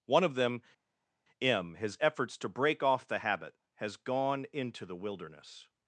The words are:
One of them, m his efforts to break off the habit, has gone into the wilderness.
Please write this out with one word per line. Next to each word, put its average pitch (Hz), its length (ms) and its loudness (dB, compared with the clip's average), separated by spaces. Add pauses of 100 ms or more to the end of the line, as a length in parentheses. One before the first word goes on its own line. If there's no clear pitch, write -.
One 156 180 6
of 156 120 0
them, 120 260 0 (800)
m 98 360 2
his 101 240 -6
efforts 151 380 0
to 120 100 -6
break 139 340 0
off 135 240 2
the 104 140 -4
habit, 92 360 -2 (200)
has 104 220 -8
gone 135 560 -4
into 123 320 -8
the 90 120 -12
wilderness. 85 720 -12 (200)